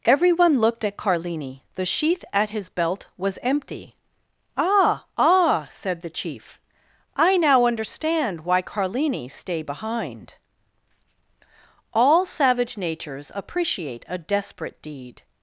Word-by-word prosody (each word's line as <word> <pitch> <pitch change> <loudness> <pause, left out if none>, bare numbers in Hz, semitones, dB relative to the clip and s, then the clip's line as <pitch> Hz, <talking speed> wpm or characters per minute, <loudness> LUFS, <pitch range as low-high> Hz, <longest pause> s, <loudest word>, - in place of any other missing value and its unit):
Everyone 345 -2 +5
looked 230 +1 +1
at 205 -1 -2
Carlini; 165 -8 -3
the 185 - -3
sheath 320 - +1
at 205 +1 +2
his 210 -3 -6
belt 175 +2 -2
was 195 +1 -2
empty. 275 +4 -3 0.6
"'Ah, 395 +1 +3
ah,' 360 -3 +4
said 180 -3 -5
the 170 - -6
chief, 160 - -8 0.6
'I 370 +4 +5
now 275 -7 +6
understand 240 - -1
why 180 +1 +3
Carlini 210 - -2
stay 165 +5 -6
behind.' 155 - -6 1.6
"All 295 +11 +5
savage 250 -8 +1
natures 160 -6 -6
appreciate 195 - -3
a 180 - -4
desperate 200 +4 -4
deed. 135 -5 -12
205 Hz, 115 wpm, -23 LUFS, 170-280 Hz, 1.6 s, now